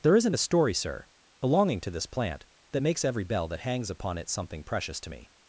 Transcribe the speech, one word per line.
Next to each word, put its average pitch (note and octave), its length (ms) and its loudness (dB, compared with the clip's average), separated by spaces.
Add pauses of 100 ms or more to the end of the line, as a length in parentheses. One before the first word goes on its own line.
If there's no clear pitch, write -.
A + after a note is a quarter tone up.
There E3 140 8
isn't A3 200 4
a B2 60 0
story, D3+ 360 4
sir, - 320 -4 (340)
belonging C#3+ 400 4
to - 100 -6
this E2+ 160 -6
plant, F#2 400 -4 (260)
that C#3 100 0
makes D#3+ 240 0
every A#2+ 180 0
bell F2+ 240 0
that D#2+ 140 -6
hangs B2 280 -4
upon F2+ 280 -4
it - 120 -8
something E2+ 340 -6
precious F2+ 380 -6
to E2 100 -12
me." B1 220 -16 (180)